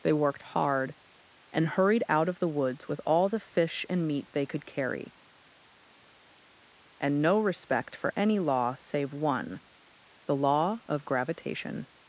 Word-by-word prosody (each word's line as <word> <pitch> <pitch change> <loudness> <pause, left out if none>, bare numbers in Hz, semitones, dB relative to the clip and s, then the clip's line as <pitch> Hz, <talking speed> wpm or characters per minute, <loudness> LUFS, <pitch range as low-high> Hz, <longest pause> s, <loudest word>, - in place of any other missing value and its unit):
They - - +4
worked 145 -2 +1
hard, 135 -2 0 0.6
and 160 +1 +2
hurried 200 +7 +4
out 155 +3 +4
of 180 - -4
the 180 - +1
woods 140 -4 -2
with 150 - -4
all 170 +5 +5
the 225 - -1
fish 170 -5 0
and 180 -3 0
meat 145 -3 -2
they 145 -1 0
could 145 +1 -7
carry, - - -4 1.9
and 145 +1 +1
no 180 +7 +5
respect 200 -5 -1
for - - -2
any 210 +1 +3
law 130 -7 +1
save 140 +1 -4
one 145 -2 -2 0.7
the 145 - +2
law 150 +10 +2
of 150 -1 -2
gravitation. 135 +4 -3
150 Hz, 150 wpm, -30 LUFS, 140-180 Hz, 1.9 s, all